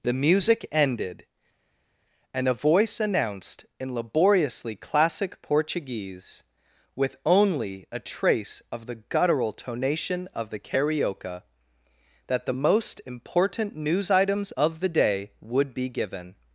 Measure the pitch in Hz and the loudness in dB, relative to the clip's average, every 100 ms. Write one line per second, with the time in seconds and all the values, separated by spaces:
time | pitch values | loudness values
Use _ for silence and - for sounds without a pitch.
0 | 123 127 143 196 220 226 - 156 143 117 | -2 0 2 4 4 0 2 2 2 0
1 | 92 78 - _ _ _ _ _ _ _ | -4 -8 -18 _ _ _ _ _ _ _
2 | _ _ _ 131 131 123 151 175 220 - | _ _ _ -2 0 2 4 4 4 0
3 | 214 185 113 98 - - - _ 131 123 | 0 0 -2 -4 -8 -8 -14 _ -6 -4
4 | 117 156 190 196 139 - 117 110 - 151 | -2 4 4 4 2 -2 -6 -10 -2 2
5 | 165 - 185 - - 147 156 180 139 117 | 2 2 -2 -6 0 0 0 -6 -6 -6
6 | 95 92 - - _ _ _ _ _ - | -6 -10 -12 -14 _ _ _ _ _ -2
7 | 135 - 151 190 208 156 104 95 - 123 | -2 0 4 4 4 2 -4 -6 -8 -8
8 | - - 185 127 101 - _ 117 113 117 | -8 0 2 2 0 -8 _ -10 -8 -10
9 | _ 156 175 143 113 - - 120 135 160 | _ 2 2 2 0 -4 -8 -2 -2 -2
10 | - 180 180 - 107 107 - 135 147 156 | -2 -4 -6 -8 -6 -8 -4 -2 0 0
11 | 113 95 92 90 _ _ _ _ _ _ | -2 -2 -8 -10 _ _ _ _ _ _
12 | _ _ - 127 - 127 151 208 - - | _ _ -4 -2 -2 0 2 2 0 -8
13 | - 123 - 175 190 - 208 156 151 185 | -10 -14 -2 0 0 -2 -6 -4 -2 -2
14 | 190 190 196 202 196 - 156 160 180 160 | 2 2 2 -2 -4 0 0 0 -2 2
15 | 117 98 101 _ 113 123 143 123 127 120 | 2 2 -4 _ -4 -2 0 -2 -4 -4
16 | 104 92 90 95 _ | -4 -6 -12 -18 _